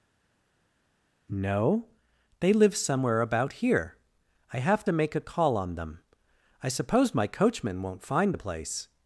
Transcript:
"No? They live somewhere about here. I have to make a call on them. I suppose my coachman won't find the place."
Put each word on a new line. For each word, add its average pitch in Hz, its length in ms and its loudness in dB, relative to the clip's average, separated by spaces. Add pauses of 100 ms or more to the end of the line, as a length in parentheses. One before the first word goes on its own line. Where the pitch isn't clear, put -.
(1300)
"No? 104 580 0 (520)
They 185 140 2
live 214 240 6
somewhere 131 440 0
about 117 320 0
here. 165 440 0 (560)
I 120 60 -4
have 185 260 0
to 190 80 0
make 156 220 0
a 151 60 0
call 147 360 0
on 90 180 -2
them. 82 260 -10 (640)
I 127 60 -4
suppose 226 460 0
my 107 120 2
coachman 104 560 0
won't 92 200 -8
find 180 320 0
the - 60 -6
place." 80 520 -10 (180)